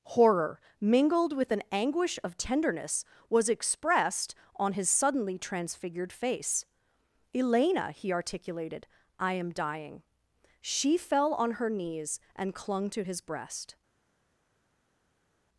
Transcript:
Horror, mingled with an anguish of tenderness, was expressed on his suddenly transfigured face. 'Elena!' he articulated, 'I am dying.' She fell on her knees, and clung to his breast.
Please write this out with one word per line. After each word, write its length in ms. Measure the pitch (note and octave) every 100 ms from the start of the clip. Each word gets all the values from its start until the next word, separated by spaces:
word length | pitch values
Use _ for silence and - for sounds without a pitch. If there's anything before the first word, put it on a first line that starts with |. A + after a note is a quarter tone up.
Horror, 560 | - A#3+ A3+ F#3 D#3 - - _
mingled 540 | G#3 B3 D4 E4+ E4+
with 180 | C#4 B3+
an 120 | G3+ -
anguish 480 | G3 B3 D#4 F4 -
of 140 | F3+ -
tenderness, 680 | - C4+ D#4 E3 D3 - - - _
was 200 | A3+ A3
expressed 840 | G#3+ - - D#4 E4+ E3+ - - - -
on 180 | - G3+
his 180 | F#3+ F#3
suddenly 480 | - C#4 C#4 G3+ F#3
transfigured 760 | - F#3 E3+ - F#3 E3+ F3+
face. 520 | - B3 A#3 - - - _ _ _ _ _ _
'Elena!' 580 | B3+ B3+ A#3 D#4 F4 -
he 200 | - G3
articulated, 760 | F3 - E3 - E3+ D#3+ D#3 - _ _ -
'I 160 | F#3
am 160 | F#3 F3
dying.' 520 | E3+ D3+ D#3 D3 F3 _ _ _ _ _ _
She 360 | - - C#4 E4+
fell 340 | - C#4+ D4
on 180 | - A#3
her 180 | A3+ A3+
knees, 500 | G#3+ E3+ D#3+ D3+ - _ -
and 180 | G3
clung 360 | - - G3 G3+
to 140 | A3
his 180 | F#3 F3
breast. 560 | - D3 A2+ - - - _ _ _ _ _ _ _ _ _ _ _ _ _ _ _ _ _